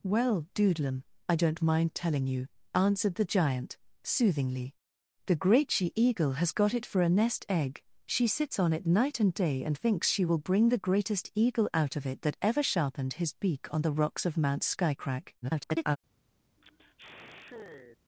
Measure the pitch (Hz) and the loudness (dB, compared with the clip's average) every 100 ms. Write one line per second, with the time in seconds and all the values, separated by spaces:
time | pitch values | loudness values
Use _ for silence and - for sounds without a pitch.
0 | 185 214 254 196 151 - 208 160 139 131 | 0 0 2 0 -2 2 2 2 -2 -4
1 | - - - 165 165 160 160 160 165 - | -8 -10 -2 2 2 2 2 2 0 0
2 | 175 147 131 131 131 - - 185 196 202 | -2 0 0 -2 -6 -12 -4 0 2 2
3 | 208 175 208 190 151 127 123 - - - | -2 -2 0 2 2 0 -6 -14 -20 -14
4 | - - 226 143 131 127 127 _ _ _ | -6 2 2 2 -2 -2 -6 _ _ _
5 | _ _ - 160 180 247 302 - 180 - | _ _ -2 0 4 4 2 -2 -2 2
6 | 240 226 147 135 165 - 208 240 - 190 | 2 2 0 0 -2 2 0 0 -2 0
7 | 175 185 233 - - 180 135 139 _ - | 2 4 2 -2 -4 -2 -2 -6 _ -20
8 | - - 240 - 302 - 170 160 165 185 | -8 -2 0 0 -4 0 0 2 2 2
9 | 277 - 202 - 170 131 160 147 233 202 | 2 2 0 2 -2 0 -2 -2 0 0
10 | - - 170 165 165 196 233 233 190 196 | -2 0 0 0 2 2 2 2 0 0
11 | - 202 - 208 240 233 202 165 147 151 | 0 -4 -4 0 0 2 0 0 0 -2
12 | 135 131 151 - 208 262 277 185 143 - | -6 -2 -4 0 0 0 0 0 0 -2
13 | 131 - 170 - 196 143 - 156 151 147 | -6 -4 -6 -2 -2 -2 -4 -2 0 0
14 | 151 - 175 156 147 143 - - 165 139 | 0 0 -2 0 0 0 -4 -2 -2 -2
15 | - 131 - _ 123 156 - 165 160 147 | -4 -6 -8 _ -4 -4 -2 -2 0 -4
16 | _ _ _ _ _ _ - _ _ _ | _ _ _ _ _ _ -20 _ _ _
17 | - - - - - 233 - - - - | -20 -20 -20 -20 -18 -18 -16 -18 -20 -20